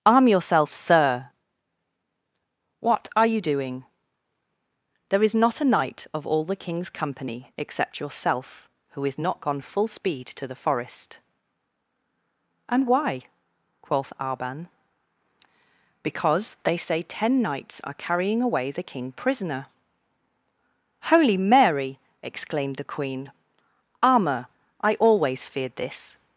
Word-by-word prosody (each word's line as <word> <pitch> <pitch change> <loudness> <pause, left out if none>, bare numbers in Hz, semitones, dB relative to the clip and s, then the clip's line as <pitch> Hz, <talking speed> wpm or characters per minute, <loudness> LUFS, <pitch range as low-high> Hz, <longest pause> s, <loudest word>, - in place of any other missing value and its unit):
Arm 250 +5 +9
yourself, 170 -7 +4
sir! 135 -7 +4 1.5
what - - +1
are 220 +1 +7
you 225 -1 +1
doing? 135 -7 -3 1.2
there 195 +1 +3
is 215 0 +4
not 230 +4 +3
a - - +2
knight 250 -5 +1
of 155 -1 -6
all 155 0 +1
the 195 +5 -3
king's 175 -1 -6
company, 130 -5 -7
except - - -4
yourself, - - -4 0.3
who 140 - -5
is 140 +1 -3
not 180 +4 -3
gone 145 -1 -2
full 205 +10 -2
speed 165 - -4
to 135 - -7
the 130 - -11
forest. 125 -3 -4 1.5
And 250 +1 +2
why 250 - +1 0.6
quoth 135 -2 -2
Arban. 130 +4 -6 1.3
Because 170 +6 0
they 170 - +1
say 165 -1 -1
ten 230 +8 +1
knights 140 - -4
are 140 - -8
carrying 185 +9 -1
away 140 - 0
the 175 +5 -7
king 130 -5 -9
prisoner. 175 - -3 1.4
Holy 310 -11 +6
Mary! 185 - +5 0.2
exclaimed 140 -4 -5
the 145 - -8
queen; 135 -1 -6 0.7
armour 175 - +4 0.3
I 215 0 +3
always 210 - +4
feared 130 -2 -6
this - - -7
160 Hz, 120 wpm, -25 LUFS, 135-215 Hz, 1.5 s, Arm